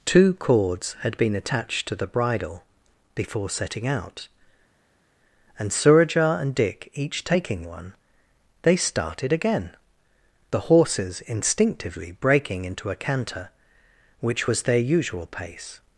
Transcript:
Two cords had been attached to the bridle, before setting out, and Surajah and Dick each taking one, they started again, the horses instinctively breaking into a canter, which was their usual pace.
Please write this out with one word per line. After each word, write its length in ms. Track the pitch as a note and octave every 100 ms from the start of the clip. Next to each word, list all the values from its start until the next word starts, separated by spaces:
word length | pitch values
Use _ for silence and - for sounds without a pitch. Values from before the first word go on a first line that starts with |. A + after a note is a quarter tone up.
Two 280 | - F3+ F#3+
cords 600 | F#3 - A#2 F#2+ F2+ - -
had 160 | B2 -
been 180 | A2+ G2+
attached 520 | - A#2+ - - -
to 80 | G2
the 100 | F#2+
bridle, 580 | A#2+ A#2+ A#2 D#2+ E2+ _ _ _ _ _ -
before 340 | G#2 A2 G2
setting 360 | - F#2+ - B2
out, 420 | C3+ E2+ - - _ _ _ _ _ _ _ _ _ _ _ _ -
and 120 | G#2
Surajah 680 | - D3 D#3 E3 E3+ D#3+ E3+
and 140 | C#3
Dick 360 | C3 G2+ - -
each 300 | D3 C#3+ -
taking 440 | - F3 - F#2+ E2+
one, 260 | E2 F2+ - _ _ _ _ _ _
they 140 | E3 F3+
started 560 | - - D#2+ - C3
again, 400 | D#3+ A3 F#3+ E2+ - _ _ _ _ _ _ _
the 120 | A2
horses 580 | - E3 D3+ - F#2 F2+
instinctively 920 | - A2 - - A3 - F#2 E2+ E2+
breaking 520 | F2+ C3 C#3+ - F#2
into 260 | F#2 F2+ G2+
a 60 | F#2
canter, 540 | - C3+ A#2 F2 F2+ _ _ _ _ _ _ _
which 280 | A#2 A#2 -
was 180 | A2+
their 160 | - A#2+
usual 460 | B2 E3+ C3+ F2+ E2
pace. 540 | - F2 - - - _